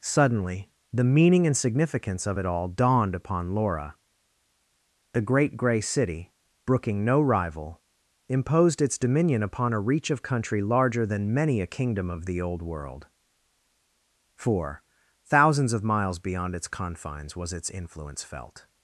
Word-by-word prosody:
Suddenly 100 - +1 0.2
the 125 +2 0
meaning 170 +7 +6
and 150 -3 +3
significance 125 - -1
of 100 -1 -2
it 95 - -3
all 90 0 -2
dawned 115 +1 +2
upon 90 0 -5
Laura. 80 -9 -3 1.2
The 120 - 0
Great 135 +3 +2
Grey 120 -2 +1
City, 85 -3 -2 0.3
brooking 115 -5 0
no 135 +5 +4
rival, 85 - -1 0.5
imposed 150 +4 +3
its 140 -5 +1
dominion 130 -2 +2
upon 115 +5 -2
a 105 - 0
reach 135 +9 -1
of 145 -6 -3
country 110 -4 -2
larger 120 0 +2
than 105 +1 -3
many 140 -7 +1
a 90 - -5
kingdom 110 -9 -3
of 85 0 -9
the 90 -1 -4
Old 85 -1 -6
World. 75 -6 -11 1.3
For, - - -3 0.4
thousands 145 -4 +5
of 110 -2 -2
miles 105 -5 0
beyond 90 -1 -5
its 85 - -7
confines 80 -4 -10
was 90 0 -7
its 85 0 -6
influence 80 -6 -11
felt. - - -16
105 Hz, 145 wpm, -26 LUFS, 90-130 Hz, 1.3 s, meaning